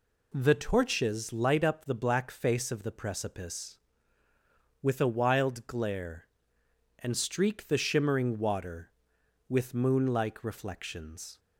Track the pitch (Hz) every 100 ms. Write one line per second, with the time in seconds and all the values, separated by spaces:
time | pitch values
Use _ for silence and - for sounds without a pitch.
0 | _ _ _ 139 131 147 - 226 254 -
1 | 117 110 113 117 123 156 160 156 - 113
2 | 123 123 127 - 131 120 - 113 110 -
3 | 110 92 - - 87 - - - _ _
4 | _ _ _ _ _ _ _ _ 135 131
5 | 131 113 123 135 135 120 - 120 110 95
6 | 87 82 _ _ _ _ _ _ _ _
7 | 120 117 - - 208 214 - 147 - 151
8 | 147 135 123 110 107 98 90 82 82 _
9 | _ _ _ _ _ 127 123 120 131 131
10 | 131 120 110 - 110 - 101 85 - 87
11 | 78 82 - - _